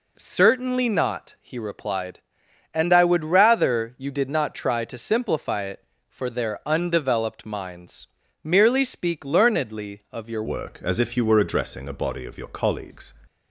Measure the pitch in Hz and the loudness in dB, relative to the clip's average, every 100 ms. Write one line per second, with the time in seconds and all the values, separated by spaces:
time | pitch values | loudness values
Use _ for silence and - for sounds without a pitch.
0 | _ _ - 160 196 247 254 254 247 196 | _ _ -6 4 4 4 -2 -2 0 2
1 | 127 92 - - _ 123 107 - 107 95 | 0 -2 -10 -20 _ -6 -6 -6 -4 -4
2 | 92 - _ _ _ _ _ 160 175 175 | -4 -12 _ _ _ _ _ -2 4 6
3 | 175 175 156 185 214 226 151 117 113 123 | 6 2 4 4 6 6 2 2 -2 -6
4 | 135 139 135 156 151 - 139 117 117 123 | -6 -2 -2 0 -2 -4 -2 -2 -4 -6
5 | - 226 240 156 - 107 98 98 _ _ | -2 -2 0 -2 -2 -4 -4 -10 _ _
6 | _ - 127 117 113 104 147 156 175 165 | _ -6 -4 -2 -2 -4 -2 0 2 0
7 | 131 117 113 - 110 104 92 87 87 - | 2 0 0 -6 -8 -6 -6 -10 -14 -16
8 | - _ _ _ 151 180 220 262 269 - | -16 _ _ _ 0 4 4 2 -2 -2
9 | 175 165 139 165 233 202 117 107 104 101 | -4 -4 0 2 2 2 -4 -6 -8 -10
10 | _ 117 113 110 107 64 55 - 87 92 | _ -10 -6 -6 -4 -4 -6 -6 -2 0
11 | 117 - 110 107 92 78 - 67 69 67 | 0 0 4 4 4 0 -2 -6 -8 -4
12 | 69 65 62 - 60 - 110 76 - - | -4 -4 -10 -10 -12 -2 -2 -2 -8 -14
13 | - - - _ _ | -16 -16 -20 _ _